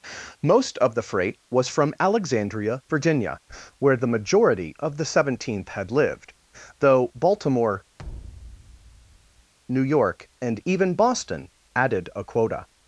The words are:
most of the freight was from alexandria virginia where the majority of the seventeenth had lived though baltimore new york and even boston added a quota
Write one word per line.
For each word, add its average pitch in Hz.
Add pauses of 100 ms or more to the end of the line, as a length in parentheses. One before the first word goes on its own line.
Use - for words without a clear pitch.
(400)
most 202
of 120
the 113
freight 98 (140)
was 127
from 151
alexandria 123
virginia 143 (380)
where 139
the 123
majority 117
of 147
the 156
seventeenth 123
had 98
lived 123 (460)
though 131
baltimore 127 (1800)
new 131
york 131 (120)
and 117
even 185
boston 190 (260)
added 110
a 101
quota 113 (220)